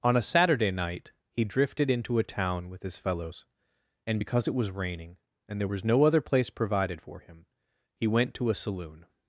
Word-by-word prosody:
On 120 0 +5
a - - +4
Saturday 160 - +4
night 90 -1 -5 0.2
he 115 - 0
drifted 135 +6 +1
into 120 -1 0
a 110 - +4
town 90 -3 -3
with 95 0 -14
his 95 -2 -8
fellows; 85 -3 -5 0.6
and 110 -1 0
because 120 +3 -1
it - - 0
was 115 -6 -1
raining, 90 -2 -7 0.3
and 105 -1 -7
there 100 - 0
was 100 -1 -4
no 120 +5 +5
other 155 +1 +6
place 130 -4 +1
provided 95 -7 -1
for - - -15
him, 80 0 -23 0.5
he 110 - -1
went 115 +3 +2
to 120 -3 0
a - - 0
saloon. 85 -6 -7
105 Hz, 200 wpm, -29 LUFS, 90-120 Hz, 0.6 s, other